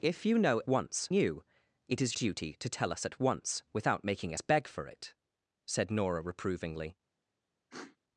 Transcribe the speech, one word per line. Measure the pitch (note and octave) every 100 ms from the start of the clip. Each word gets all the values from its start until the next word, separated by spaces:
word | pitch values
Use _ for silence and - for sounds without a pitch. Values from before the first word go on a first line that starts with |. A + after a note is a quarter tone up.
"If | D#3 F3+
you | G#3 A3+
know | F3+ A2+ -
once | C3 D#2+ - -
new, | G3 A#2 D2+ _ _ _ _ -
it | B2
is | B2+
duty | - A#2 E2+ D#2+ -
to | B2
tell | - G2+
us | E2
at | - -
once, | B2+ A2 - - _
without | G#2+ C#3 G#2
making | G2+ G2 F2+
us | D#2
beg | - D3+ -
for | - C2+
it," | - - _ _ _ _ _ -
said | - G2
Nora | G#2+ F#2+ E2+
reprovingly. | E2+ - G2+ F2 E2+ D#2+ D#2+ - _ _ _ _ _ _ _ - - _ _